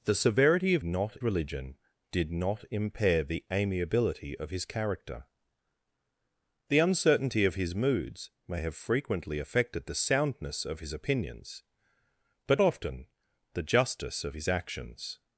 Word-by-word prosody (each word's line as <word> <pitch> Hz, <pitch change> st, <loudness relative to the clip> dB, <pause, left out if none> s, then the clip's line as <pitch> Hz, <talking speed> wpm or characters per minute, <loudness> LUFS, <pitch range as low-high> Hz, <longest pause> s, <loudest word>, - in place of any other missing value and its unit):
The 105 Hz, -, +3 dB
severity 155 Hz, -, +5 dB
of 170 Hz, -, +3 dB
not 95 Hz, +5 st, -2 dB
religion 70 Hz, -, -3 dB, 0.3 s
did 85 Hz, -3 st, -1 dB
not 90 Hz, +5 st, -2 dB
impair 105 Hz, -6 st, +1 dB
the 80 Hz, +4 st, -5 dB
amiability 95 Hz, -4 st, 0 dB
of -, -, -8 dB
his 90 Hz, -1 st, -3 dB
character. 105 Hz, -3 st, -5 dB, 1.4 s
The 145 Hz, -, +5 dB
uncertainty 155 Hz, -, +4 dB
of 95 Hz, -3 st, +3 dB
his 90 Hz, -2 st, -3 dB
moods 125 Hz, +5 st, -1 dB, 0.2 s
may 85 Hz, -1 st, -5 dB
have 80 Hz, 0 st, -4 dB
frequently 90 Hz, -, -2 dB
affected 120 Hz, +11 st, -1 dB
the -, -, -7 dB
soundness 135 Hz, -, +1 dB
of 80 Hz, -, -7 dB
his 80 Hz, -2 st, -8 dB
opinions, 105 Hz, -, -4 dB, 0.8 s
but -, -, +4 dB
often 65 Hz, -1 st, +1 dB, 0.5 s
the -, -, -3 dB
justice -, -, +1 dB
of 70 Hz, -, -6 dB
his 75 Hz, 0 st, -7 dB
actions. 65 Hz, -10 st, -4 dB
95 Hz, 135 wpm, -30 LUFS, 80-120 Hz, 1.4 s, severity